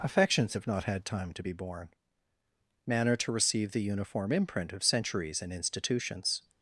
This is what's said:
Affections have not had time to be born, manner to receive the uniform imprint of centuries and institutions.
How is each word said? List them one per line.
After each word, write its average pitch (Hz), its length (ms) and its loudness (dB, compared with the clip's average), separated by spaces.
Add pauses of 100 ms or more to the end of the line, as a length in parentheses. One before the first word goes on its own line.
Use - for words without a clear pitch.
Affections - 520 4
have 101 120 -4
not 98 200 0
had 98 180 -2
time 92 300 -4
to 92 100 -10
be 92 100 -4
born, 87 380 -8 (960)
manner 117 300 4
to - 160 -2
receive 107 400 2
the 113 100 2
uniform 101 500 -2
imprint 139 400 0
of 95 120 -6
centuries 95 580 0
and 90 100 -6
institutions. - 920 -2 (180)